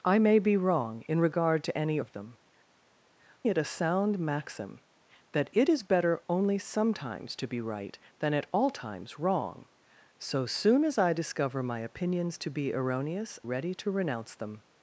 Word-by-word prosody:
I 185 +3 +5
may 220 0 +8
be 205 0 +4
wrong 140 - 0
in 160 +1 +1
regard 165 -1 +3
to - - -3
any 155 -1 0
of 120 - -5
them; 105 +4 -13 1.1
it 205 -7 +3
a 155 - +3
sound 185 +6 0
maxim, 145 - -5 0.5
that 145 - 0
it 230 +7 +4
is 315 -7 +4
better 175 -4 +2
only 200 +3 +2
sometimes 205 - -2
to 130 - -6
be 120 -1 -5
right 105 -4 -7 0.2
than 150 -1 +1
at 145 0 0
all 275 +1 +3
times 105 - -11
wrong, 180 +1 -1 0.5
so 135 -2 -2
soon 225 - +4
as 310 -3 0
I 185 -5 +4
discover 140 -5 -2
my 120 -2 -4
opinions 175 +8 -3
to 165 - -6
be 140 -2 -2
erroneous, 135 +11 -3
ready 130 +9 -4
to 195 +3 -5
renounce 150 - -3
them. 105 -1 -10
160 Hz, 170 wpm, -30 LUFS, 130-195 Hz, 1.1 s, may